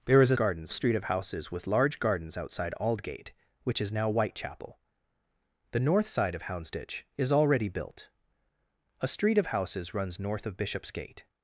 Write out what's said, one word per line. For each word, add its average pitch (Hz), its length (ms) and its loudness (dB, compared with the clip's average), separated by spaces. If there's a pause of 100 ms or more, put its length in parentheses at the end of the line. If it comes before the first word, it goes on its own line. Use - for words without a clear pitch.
There 135 160 10
is 127 100 6
a 127 60 4
gardens 92 400 0
street 117 260 2
of 95 80 -2
houses 92 480 -4
with 87 140 -6
large 127 320 2
gardens 85 400 -2
outside 85 420 -4
Aldgate, 104 520 -4 (320)
which - 160 -2
is 104 120 -2
now 110 180 0
Whitechapel. - 680 -2 (920)
The 120 80 0
north 175 280 4
side 95 260 0
of 82 80 -8
Houndsditch - 600 -8 (160)
is 131 140 2
already 143 360 4
built. - 400 -8 (920)
A 127 80 -2
street 214 300 2
of 185 80 2
houses 92 480 -4
runs 98 240 -2
north 101 280 -4
of 98 100 -6
Bishopsgate. - 680 -6 (200)